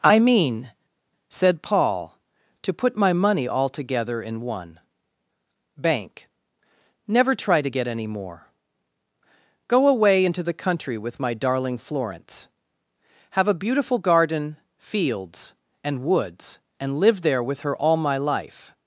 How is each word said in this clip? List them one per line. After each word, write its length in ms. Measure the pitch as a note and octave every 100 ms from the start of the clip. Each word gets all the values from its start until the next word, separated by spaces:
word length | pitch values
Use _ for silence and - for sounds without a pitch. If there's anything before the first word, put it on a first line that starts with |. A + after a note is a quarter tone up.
"I 140 | D3+ A3
mean," 540 | A#3+ A#3+ D3 A2+ B2+ _ _ _ _ _ _
said 320 | - F#3 F3
Paul, 580 | - G3+ B2+ F#2 D#2+ _ _ _ _ _
"to 120 | -
put 240 | F3 B3 G#3+
my 160 | G3
money 340 | F3 G3+ F#3+ B2
all 220 | B2 C3+
together 520 | - B2+ B2+ A2+ A#2
in 200 | G#2 A2+
one 400 | A#2+ G#2 E2+ E2 _ _ _ _ _ _ _ _ _ -
Bank, 500 | D#3+ C3 F2+ - _ _ _ _ _ _ _ _ -
never 260 | A3+ B3+
try 280 | C4 - E3
to 100 | C#3
get 180 | B2+ A#2+
any 200 | A2+ A2
more, 400 | G#2 F#2+ E2 _ _ _ _ _ _ _ _ _ _ _ _ -
go 200 | B3 C#4+
away 380 | B3+ G#3 F#3+
into 180 | F3+ F3
the 120 | E3
country 440 | E3 F#3+ E3+ - A2+
with 220 | A2 -
my 140 | B2+
darling 440 | A2+ C3 C3 C3 A#2+
Florence, 720 | - D3 A2+ E2+ - - - _ _ _ _ _ _ _ _
have 180 | - F#3+
a 120 | F3
beautiful 380 | G3+ C#4 - A#3+
garden, 560 | F#3 E3 E3 D#3 D3+ D3+ _ _
fields, 800 | - G#3+ D#3 G#2 F2+ - - _ _ _
and 220 | D3 C3+
woods, 540 | C3+ F3+ G2 E2+ - - _ _
and 220 | C3+ C#3
live 220 | G#3 G3
there 200 | E3 C3
with 180 | A#2+ C#3
her 140 | D3
all 220 | - D#3 D#3+
my 200 | D3+ C#3
life!" 560 | D3 B2 D#2+ - - _